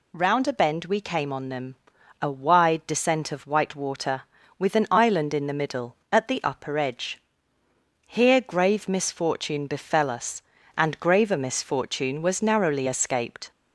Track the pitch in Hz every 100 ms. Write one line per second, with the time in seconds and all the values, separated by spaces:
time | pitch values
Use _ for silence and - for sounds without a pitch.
0 | _ 165 180 240 269 254 160 156 170 202
1 | - 170 143 135 131 127 127 131 _ _
2 | _ _ 151 135 135 175 165 160 - 151
3 | - 160 147 143 143 151 147 143 139 135
4 | 143 135 - _ _ _ 190 220 214 208
5 | 233 185 151 147 143 143 143 131 120 _
6 | _ 214 214 262 - 131 - 147 139 120
7 | - - _ _ _ _ _ _ _ _
8 | _ 208 247 262 - 170 185 214 - 190
9 | - - 165 - - 147 143 143 - 160
10 | 139 120 - - _ _ _ - 160 143
11 | 170 190 220 165 131 - - 139 - -
12 | 131 147 170 190 214 220 175 139 131 127
13 | - 127 120 - - _ _